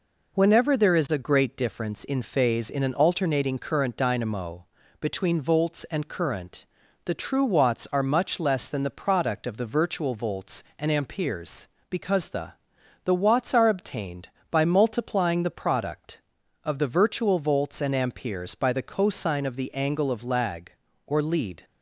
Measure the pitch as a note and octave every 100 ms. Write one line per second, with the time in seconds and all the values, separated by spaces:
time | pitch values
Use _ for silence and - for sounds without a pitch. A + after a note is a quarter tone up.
0 | _ _ _ - G3+ G#3+ B3 C4 G3+ E3+
1 | C#3+ D3+ B2 C#3 C3+ - A#2 - A2 G#2
2 | - C3+ A#2 C3+ B2 A#2 A2 C3+ C3+ C3
3 | D#3+ F3 F3+ D3 C3+ C3 - D3+ C3 -
4 | B2+ B2 A2 G#2 E2+ F2 - _ _ _
5 | D3+ - F3+ E3+ C#3 D#3+ E3 - - D3+
6 | D3 - D#3+ G2+ F2 - _ _ _ _
7 | - E3+ - C4+ C4+ F3 B2+ A#2 - C#3+
8 | C3+ D3 F#3+ - D3+ C3+ - C#3 C#3 -
9 | - F#3+ C3+ G#2 B2+ A2+ A#2 C#3+ F3 -
10 | C#3+ A2+ A#2 F#2+ - - - - D3+ D3+
11 | C#3 - D#3 F2+ F2 - - _ _ F3+
12 | - G3 - F#2 E2+ - _ _ _ _
13 | - F3+ G3+ A#3+ - B3 A3+ F#3+ - B2
14 | F#2+ F2 - _ _ D#3+ E3 F3+ A3 A#3
15 | - G3+ F3 E3+ E3+ - F3 B2+ G2 D2
16 | - - _ _ _ _ - C#3 C#3 D3
17 | G#3+ - A3 F3+ D3 C#3+ C#3+ - C#3 C3+
18 | B2+ - A#2+ F#2+ F2+ - D3 B2+ - -
19 | G3+ - F3 C#3+ C#3 B2 C3 C3+ C#3 D3
20 | C#3+ A2+ A#2+ B2 A2+ E2+ F2 _ _ _
21 | - D3+ D3+ E3+ G#2 E2 _ _